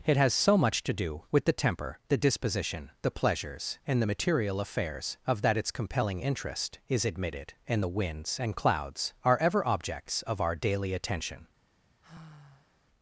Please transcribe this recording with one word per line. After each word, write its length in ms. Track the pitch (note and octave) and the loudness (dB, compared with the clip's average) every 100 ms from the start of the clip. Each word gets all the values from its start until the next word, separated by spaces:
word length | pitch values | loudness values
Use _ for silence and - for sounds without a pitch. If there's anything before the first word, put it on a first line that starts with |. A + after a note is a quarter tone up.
It 120 | - C#3 | 4 4
has 160 | C3+ | 4
so 240 | - - G3+ | 4 6 6
much 240 | A#2+ - | 6 2
to 100 | - | -2
do 320 | G#2 F2 D2+ - | 0 -2 -2 2
with 140 | D3 | 2
the 80 | - | 4
temper, 460 | - B2 F2 C#2 - _ | 2 0 0 -6 -10 _
the 100 | B2 | 2
disposition 720 | C#3+ - A2+ F#2+ - E2+ C#2 _ | 2 2 -2 -2 -2 -6 -10 _
the 80 | C3+ | -4
pleasures 680 | - B2 E2+ D#2 C#2 - - | 0 0 0 -6 -8 -10 -8
and 160 | - B2+ | -2 0
the 60 | |
material 560 | G#2+ G#2 - D#3 G#2 G2 | 2 0 0 0 0 -2
affairs 560 | G2+ - E2+ C2+ - - - | -4 -4 -4 -6 -8 -6 -2
of 140 | A2+ | 2
that 160 | A2+ G#2+ | 2 2
its 160 | - | -2
compelling 480 | - G#2+ C3 G#2+ F#2 | -6 -4 -2 -2 -2
interest 580 | B2+ C3+ D2 - - - _ | -2 -4 -6 -6 -8 -10 _
is 180 | B2+ | 0
admitted 480 | A2+ F2 F2+ D2 C#2 - - | 0 -2 -4 -4 -12 -16 -2
and 160 | A2+ | -2
the 80 | F#2 | 0
winds 500 | F#2+ F2+ D#2 D#2 - | 0 -2 -4 -6 -4
and 160 | A#2+ | -4
clouds 600 | - C3+ E2 C#2 - - _ | 2 2 2 -4 -8 -8 _
are 140 | B2+ B2+ | 2 4
ever 280 | E3 G3 B2+ | 4 2 0
objects 540 | G2 - D2 - - | -2 -2 -8 -8 -8
of 160 | - G2 | -4 -2
our 160 | E2+ | -2
daily 380 | D#2+ A2 G2 G2 | 0 -2 0 -2
attention. 540 | F#2 - F2+ - D#2 D#2+ _ _ _ _ _ _ E3 D#3+ D3+ C#3+ C3+ C#3 _ _ _ | -4 -4 -6 -6 -12 -18 _ _ _ _ _ _ -20 -20 -20 -20 -20 _ _ _ _